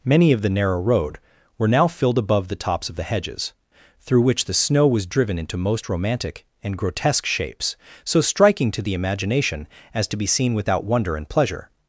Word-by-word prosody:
Many 155 +4 +6
of 120 -6 +2
the 105 - 0
narrow 95 -2 0
road 115 -7 0 0.4
were 110 - +2
now 130 +10 +5
filled 140 -7 0
above 105 -5 +1
the - - -6
tops - - -3
of - - -14
the - - -5
hedges; - - -5 0.5
through 125 -2 +3
which 125 0 +2
the 95 - -7
snow 145 +8 +5
was 115 -8 +1
driven 100 0 -1
into 80 +2 -7
most 105 +5 -2
romantic 100 +7 -4 0.2
and 100 -2 -5
grotesque 95 -1 0
shapes, - - -2 0.3
so 165 -2 +3
striking 195 - +4
to 110 - -5
the 100 -2 -4
imagination 95 - -2 0.3
as - - -1
to - - -5
be 105 -1 -4
seen 125 +3 +2
without 100 -2 -1
wonder 105 -9 -1
and 75 - -10
pleasure. - - -1
105 Hz, 195 wpm, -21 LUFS, 95-130 Hz, 0.5 s, Many